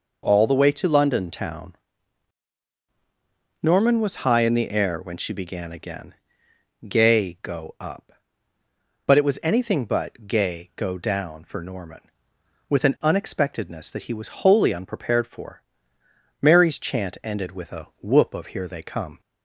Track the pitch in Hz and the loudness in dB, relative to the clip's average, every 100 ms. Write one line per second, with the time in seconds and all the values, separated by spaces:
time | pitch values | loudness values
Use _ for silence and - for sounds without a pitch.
0 | _ _ 107 104 113 135 143 143 170 147 | _ _ 2 4 4 4 4 2 2 4
1 | 143 127 90 - 87 80 82 _ _ _ | 4 0 -2 -6 -6 -8 -14 _ _ _
2 | _ _ _ _ _ _ _ _ _ _ | _ _ _ _ _ _ _ _ _ _
3 | _ _ _ _ _ _ 160 180 226 233 | _ _ _ _ _ _ 2 4 4 2
4 | 214 - 135 117 117 117 117 104 98 85 | 0 -2 2 4 4 2 0 0 0 -2
5 | 92 85 - 98 90 90 85 82 87 82 | -8 -8 -6 -6 -6 -8 -8 -10 -10 -12
6 | 80 _ _ _ _ _ _ _ 104 113 | -14 _ _ _ _ _ _ _ -2 2
7 | 113 113 95 85 - 85 80 - 87 71 | 4 4 0 -8 -10 -10 -10 -12 -12 -12
8 | _ _ _ _ _ _ _ _ _ _ | _ _ _ _ _ _ _ _ _ _
9 | - 143 143 131 - 226 240 165 107 104 | 4 4 4 -2 0 0 0 -2 0 -2
10 | 80 - 104 110 95 85 87 - 101 92 | -2 -12 -2 0 0 -4 -14 -6 -4 -2
11 | 107 98 90 78 80 98 85 92 82 78 | -2 -2 -4 -12 -10 -10 -8 -10 -12 -18
12 | _ _ _ _ _ _ _ 139 135 131 | _ _ _ _ _ _ _ 0 2 2
13 | 151 170 - - 143 - 90 82 - 104 | 0 0 -2 -2 -2 -2 -8 -6 -6 -6
14 | - 110 110 - 190 220 151 87 92 107 | -8 -8 -8 0 4 6 4 0 -6 -8
15 | - 120 117 - - - _ _ _ _ | 0 0 0 -10 -14 -14 _ _ _ _
16 | _ _ _ _ 143 175 170 - - 120 | _ _ _ _ 6 6 4 0 -4 -4
17 | 98 - 110 104 90 92 85 85 78 _ | -4 -6 -6 -6 -6 -8 -10 -12 -14 _
18 | 101 139 - 90 - 101 90 85 - 117 | 2 4 4 -4 -8 -8 -8 -8 -8 -8
19 | 82 76 _ _ | -8 -12 _ _